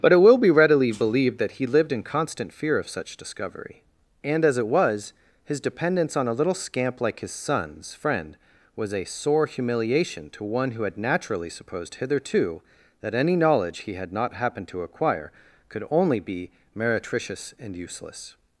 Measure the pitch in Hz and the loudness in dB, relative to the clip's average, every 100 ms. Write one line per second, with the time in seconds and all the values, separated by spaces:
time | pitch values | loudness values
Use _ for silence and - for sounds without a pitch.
0 | 160 175 202 247 214 156 156 147 127 104 | 8 10 10 10 8 8 8 6 4 2
1 | 113 123 127 107 104 - 131 143 156 120 | 2 4 2 0 -6 -4 2 2 2 -4
2 | - 147 160 - 92 - 156 123 - - | -4 -4 -4 -6 -10 -6 -2 -2 -2 -10
3 | - - - - 95 - - - _ _ | -10 -14 -16 -10 -10 -10 -16 -18 _ _
4 | _ _ 143 160 160 123 110 156 156 104 | _ _ -2 2 4 2 0 2 2 0
5 | - _ _ _ - 147 131 - 170 185 | -8 _ _ _ -8 -4 -4 -2 0 0
6 | 160 147 123 117 165 180 - 127 127 123 | 0 0 0 0 0 -2 -4 -2 -2 0
7 | 117 - 101 - - 135 78 78 - - | -4 -2 -10 -8 -2 -2 -2 -12 -18 -6
8 | 151 113 78 - _ _ _ - 107 101 | -2 -2 -4 -16 _ _ _ -8 -6 -6
9 | 87 - 147 151 151 - 120 120 113 143 | -6 -6 0 0 0 -2 -2 -2 0 0
10 | 175 - 76 - 104 120 131 113 101 101 | -2 -6 -14 -10 -6 -4 -4 -4 -6 -4
11 | 113 170 - 98 85 - - 92 85 - | -2 -2 -2 -6 -6 -12 -12 -10 -10 -8
12 | 131 143 - 214 98 82 _ _ _ _ | -2 -2 0 0 0 -4 _ _ _ _
13 | 107 113 156 180 160 135 87 78 - 92 | -4 0 2 4 4 4 0 -6 -10 -8
14 | 90 98 120 92 120 - 90 90 85 - | -6 -4 -4 -2 -4 -4 -10 -8 -8 -2
15 | 156 90 73 _ _ _ _ 107 - 156 | -2 -2 -6 _ _ _ _ -12 0 2
16 | 185 113 87 90 90 _ _ 101 117 110 | 2 0 -2 -10 -10 _ _ -4 -2 -2
17 | - 120 - 95 - - 110 90 87 - | -2 -6 -6 -12 -14 -16 -14 -12 -12 -12
18 | 82 - - - _ _ | -16 -16 -20 -20 _ _